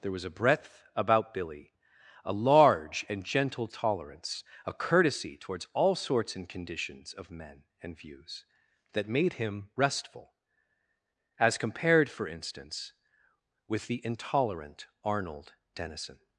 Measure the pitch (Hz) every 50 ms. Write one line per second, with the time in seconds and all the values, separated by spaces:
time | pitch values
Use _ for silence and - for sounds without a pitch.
0 | - 101 92 90 85 92 82 92 107 127 151 156 - - - - _ - _ 107
1 | 104 101 113 110 - - - 95 90 80 76 73 69 _ _ _ _ _ _ _
2 | - - - - _ - 101 104 113 131 143 156 151 135 104 82 78 78 - -
3 | - - 104 101 95 - - 139 139 135 - - 117 107 - - - 110 104 87
4 | 76 71 71 80 - - - - - - - - - - - - - - 165 180
5 | 180 147 - - - 78 71 69 - - 95 87 - _ _ 139 160 190 185 -
6 | - - 139 117 104 - - 95 92 - - 92 87 87 85 80 - - 71 67
7 | 69 - - - 92 - 82 82 80 73 71 71 73 _ _ _ - 87 82 -
8 | - 78 71 69 78 - - - _ _ _ _ _ _ _ _ _ _ - 107
9 | 101 107 113 139 175 180 - - 113 107 101 101 101 - _ - 135 139 - -
10 | - - _ 123 98 _ _ _ _ _ _ _ _ _ _ _ _ _ _ _
11 | _ _ _ _ _ _ _ - 120 113 - - - 113 - - - 165 165 160
12 | 147 123 - - 107 78 82 82 78 - - - 67 76 - - - - _ _
13 | _ _ _ _ _ _ _ _ _ _ _ _ _ _ 110 104 - - 123 120
14 | - 117 117 - - - - 143 131 110 92 82 76 73 73 - - _ _ _
15 | - 107 104 104 95 85 76 71 71 - - _ _ _ _ - 85 80 78 73
16 | - - 65 _ _ _ _